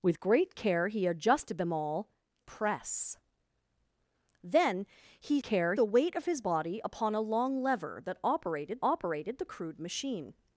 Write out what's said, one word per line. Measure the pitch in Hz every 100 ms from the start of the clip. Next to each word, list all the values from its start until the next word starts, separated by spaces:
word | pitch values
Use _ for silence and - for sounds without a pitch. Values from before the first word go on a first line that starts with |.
With | 185 165
great | 185 240 370
care | - 214 170 185
he | 214
adjusted | 180 170 220 240 - 190
them | 175
all | 160 151 156 220 _ _ _
press. | - - 214 190 - - - - _ _ _ _ _ _ _ _ _ _ _ _
Then | 180 294 320 190 202 - - -
he | - 294
care | - 202 170
the | 175 214
weight | 226 330 349
of | 349
his | 302
body | 202 165 165 190
upon | - - 220
a | 214
long | 220 220 262 269
lever | 262 247 160 90 -
that | -
operated | 220 320 175 151 147 262
operated | 240 330 175 151 156 254
the | 359
crude | - 165 151
machine. | 165 - 277 214 123 - _